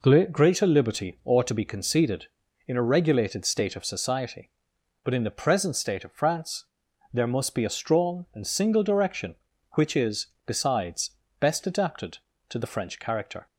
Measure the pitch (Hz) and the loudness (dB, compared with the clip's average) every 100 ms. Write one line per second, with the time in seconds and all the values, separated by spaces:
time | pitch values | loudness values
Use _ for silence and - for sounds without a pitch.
0 | 135 147 190 147 156 185 196 147 117 - | 8 6 6 4 4 6 4 4 2 -2
1 | 92 - - 123 123 110 104 104 - 156 | -8 -10 2 2 2 -2 -4 -6 0 2
2 | 165 - - _ _ _ - 123 117 147 | 2 -2 -8 _ _ _ -4 0 2 4
3 | 160 131 104 101 - - 101 98 - 98 | 4 2 2 -2 -4 -2 -2 -4 -8 -6
4 | - 131 123 - - _ _ _ _ _ | -4 -4 -4 -10 -20 _ _ _ _ _
5 | - 123 110 - - 190 190 - - 95 | -4 -2 -2 -2 0 2 0 -4 -4 -6
6 | 90 - 151 170 160 - _ _ _ _ | -8 -2 0 0 -6 -12 _ _ _ _
7 | _ 120 120 127 131 - 107 - - 160 | _ -2 0 0 -2 -2 -2 -4 2 2
8 | 175 180 175 - 101 - 214 220 208 202 | 2 -6 -12 -12 -6 -2 2 2 2 0
9 | 190 - 90 - _ _ _ - 151 151 | 0 -4 -10 -12 _ _ _ -2 0 0
10 | 113 104 - _ - 113 139 123 87 - | 0 -2 -10 _ -6 -2 0 0 -2 -6
11 | - _ _ _ 143 - 190 175 175 - | -10 _ _ _ 0 0 -4 -2 -2 -4
12 | 87 - _ _ _ 120 - - 90 - | -12 -12 _ _ _ -6 -4 -6 -6 -8
13 | - 113 - 90 - | -4 -4 -6 -14 -16